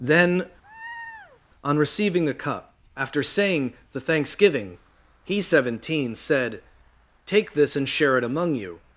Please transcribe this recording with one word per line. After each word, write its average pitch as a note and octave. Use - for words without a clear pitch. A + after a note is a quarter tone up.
Then, F3
on D3
receiving E3+
the C3
cup, -
after C3+
saying E3+
the C3+
thanksgiving, D3
he G3
seventeen B2+
said:" A#2+
Take G#3
this D3
and C#3
share C3+
it A#2+
among D3+
you. F2+